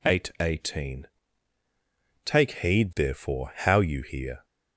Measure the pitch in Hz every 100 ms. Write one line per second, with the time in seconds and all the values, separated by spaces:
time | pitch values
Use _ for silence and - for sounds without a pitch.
0 | - 92 - - 82 80 - 80 69 67
1 | - _ _ _ _ _ _ _ _ _
2 | _ _ - 151 143 - 87 101 104 -
3 | 69 65 - 65 67 - - 101 90 69
4 | - 67 65 62 _ _ _